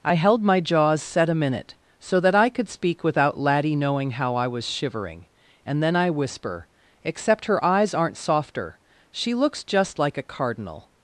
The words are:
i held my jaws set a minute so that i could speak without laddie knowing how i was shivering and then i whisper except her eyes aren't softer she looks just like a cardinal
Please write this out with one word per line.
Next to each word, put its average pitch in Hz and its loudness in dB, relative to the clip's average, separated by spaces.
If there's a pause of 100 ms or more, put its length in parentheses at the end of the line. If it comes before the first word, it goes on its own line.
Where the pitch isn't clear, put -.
i 160 2
held 208 4
my 190 4
jaws 156 2
set 165 0
a 165 0
minute 139 -2 (240)
so - 0
that 185 4
i 214 4
could 240 -4
speak - -4
without 147 2
laddie 143 2
knowing 139 -2
how 123 -4
i 123 0
was 120 -6
shivering 98 -8 (380)
and 147 -2
then 165 2
i 180 2
whisper 123 -6 (360)
except - -2
her 208 0
eyes 190 2
aren't 160 -2
softer 143 -4 (320)
she - -4
looks 269 0
just 196 0
like 147 0
a 139 -6
cardinal 107 -6 (140)